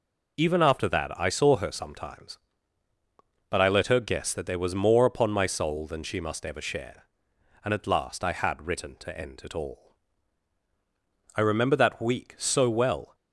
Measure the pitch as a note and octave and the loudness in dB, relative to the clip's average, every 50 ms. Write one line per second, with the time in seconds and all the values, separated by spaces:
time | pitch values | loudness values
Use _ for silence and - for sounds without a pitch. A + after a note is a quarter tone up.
0 | _ _ _ _ _ _ _ - D#3 F3 F3 F3+ D#3+ C#3+ C3 - - F#2 - D#2+ | _ _ _ _ _ _ _ 0 2 2 4 4 6 4 4 4 0 0 0 0
1 | C#2+ C#2 - - E2+ F#2+ - - C#3+ C#3+ C#3 G2 F#2 D#2 D2 - E2+ D2+ D2 - | -2 -4 -6 -2 -2 -2 0 4 4 4 4 4 0 -6 -6 -10 -12 -12 -12 -12
2 | - D2 - - - - - _ _ _ _ _ _ _ _ _ _ _ _ _ | -12 -12 -12 -16 -20 -20 -20 _ _ _ _ _ _ _ _ _ _ _ _ _
3 | _ _ _ _ _ _ _ _ _ _ - F#2+ F#2+ F#2+ G2 G2+ F#2 - B2+ B2+ | _ _ _ _ _ _ _ _ _ _ 2 4 4 4 4 2 4 4 2 0
4 | A2 - F#2 D2+ - - - - F2 F2+ F#2 F2 F2+ F2+ F2+ G2 G2 G#2+ A2+ A#2 | 2 -2 -4 -4 -4 -6 -6 -6 -6 -6 -4 -2 -2 -2 -2 2 2 4 6 6
5 | B2+ B2 - - A#2+ G#2 G#2 G2+ F#2+ F#2 - - F2 D#2 D2+ D#2 D#2 D2+ E2 D#2+ | 4 4 2 0 0 0 2 0 0 -2 -2 -4 -4 -4 -4 -6 -6 -8 -8 -8
6 | D2+ - - F#2 E2+ D#2 D2+ - - D#2+ D2 D2+ - - - D#2 C2 A#1+ - - | -8 -6 -6 -6 -6 -6 -8 -8 -10 -10 -10 -8 -10 -8 -8 -8 -10 -10 -18 -20
7 | _ _ _ _ _ _ _ _ _ _ _ _ - G#2+ G#2+ G2+ - G2 F#2 D#2+ | _ _ _ _ _ _ _ _ _ _ _ _ -2 -2 -2 -2 2 2 2 2
8 | C2+ - - - - F2+ E2 - - F#2 D2 - E2 E2 E2+ - - D2 C#2+ _ | 2 -2 -8 -4 -4 -4 -2 0 -2 -2 -2 -4 -4 -4 -4 -4 -4 -14 -16 _
9 | - - E2+ F2 D#2 C#2 C2+ - - F#2 - E2+ D2+ C#2 - _ _ _ _ _ | -14 -12 -10 -10 -12 -12 -14 -16 -14 -10 -8 -6 -6 -8 -10 _ _ _ _ _
10 | _ _ _ _ _ _ _ _ _ _ _ _ _ _ _ _ _ _ _ _ | _ _ _ _ _ _ _ _ _ _ _ _ _ _ _ _ _ _ _ _
11 | _ _ _ _ _ _ _ - G#2+ G#2+ G#2 A2 A#2+ C3+ D3 C3 B2 A2 - - | _ _ _ _ _ _ _ 0 2 2 2 2 2 2 4 4 4 2 2 -2
12 | A2+ A#2 B2+ G#2 - - - - - - - D3 C3 A#2+ A2 A2+ B2 C3 F#2 C#2 | -2 -2 -2 -2 -4 -14 -14 -6 -4 -2 2 2 2 2 4 2 2 2 0 -4
13 | C2 _ _ _ _ _ | -6 _ _ _ _ _